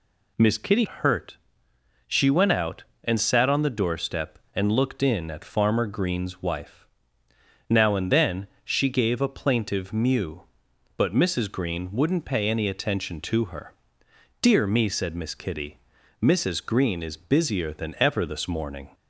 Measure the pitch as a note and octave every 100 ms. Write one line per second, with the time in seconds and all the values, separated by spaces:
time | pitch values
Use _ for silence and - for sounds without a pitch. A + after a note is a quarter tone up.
0 | _ _ _ - A2+ - - A3 A#3 -
1 | C#3+ G#2 - - _ _ _ _ _ _
2 | _ - C3+ D3 G3 G#2+ E2 - - _
3 | - A2+ - A#2+ B2+ D3 D3+ G#2+ F2+ E2
4 | - E2+ D#2 - _ - G#2 A2+ C3+ -
5 | C3+ G2+ D#2+ D#2 - - G#2 A#2 A2+ G#2
6 | F#2 F2+ F2+ - F2+ D2+ - - _ _
7 | _ _ _ _ _ _ _ A#2 G#2+ G2+
8 | F#2 D3 C3+ F2+ G2+ _ - - C3+ B2
9 | A2+ A#2+ C3+ - C#3+ A#2+ G#2+ G2 F#2 A2
10 | B2 B2+ E2 E2 - _ _ _ _ -
11 | F#2 G#2 F3+ - G#2 - E2+ E2+ F#2 G#2
12 | D#3 F3+ - B2 G#2 A2+ G#2 F#2+ - G2
13 | - E2 - A2+ G2+ D#2 - _ _ _
14 | _ _ _ _ B3 G3 G2+ A2+ G#2+ -
15 | F2 E2+ D#2+ - - D#2 D2 - _ _
16 | _ _ B2 F3 F#2+ E2+ - A#2 C3+ F2
17 | E2 D2+ _ D3 D3+ G2 D#2 D2+ D#2+ -
18 | C#3 A2+ E2 D#2+ - E2 D2 C#2+ C2+ _